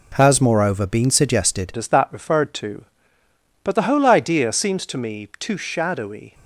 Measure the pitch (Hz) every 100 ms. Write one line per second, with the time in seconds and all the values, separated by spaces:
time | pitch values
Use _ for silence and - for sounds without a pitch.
0 | _ - 139 135 127 107 104 98 98 117
1 | 127 - 135 113 - - 92 117 - 151
2 | - - - 160 143 - 104 104 - _
3 | _ _ _ _ _ _ - 190 180 190
4 | 214 196 120 165 117 - 208 185 - 139
5 | 117 104 104 - - 185 - - 165 170
6 | 104 107 110 _